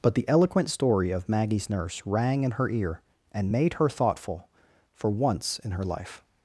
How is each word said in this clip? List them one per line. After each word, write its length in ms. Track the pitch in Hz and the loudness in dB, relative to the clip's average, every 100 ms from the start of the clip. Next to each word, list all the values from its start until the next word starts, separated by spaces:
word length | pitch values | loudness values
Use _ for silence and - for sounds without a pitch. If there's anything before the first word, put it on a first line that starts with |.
But 140 | 123 | 4
the 120 | 117 120 | 2 2
eloquent 420 | 156 180 190 160 | 4 4 2 -2
story 420 | - 131 101 90 | 0 2 2 2
of 180 | 90 90 | -2 0
Maggie's 400 | 107 107 107 - | 0 2 -2 -2
nurse 320 | 101 85 - | -4 -4 -8
rang 380 | 98 107 123 135 | -4 0 0 0
in 80 | 131 | -2
her 180 | 110 127 | -2 -2
ear, 320 | 113 90 80 _ _ _ | -2 -2 -6 _ _ _
and 220 | 101 98 | -4 -2
made 220 | 117 165 | 2 0
her 140 | - 151 | 2 0
thoughtful 600 | - 120 - - 85 - _ _ _ _ | 4 0 2 -6 -10 -12 _ _ _ _
for 160 | _ 110 | _ -2
once 500 | 104 135 98 - - | 2 0 0 -4 -6
in 80 | 110 | -6
her 120 | 92 | -4
life. 380 | 95 82 98 - _ _ | -4 -4 -8 -16 _ _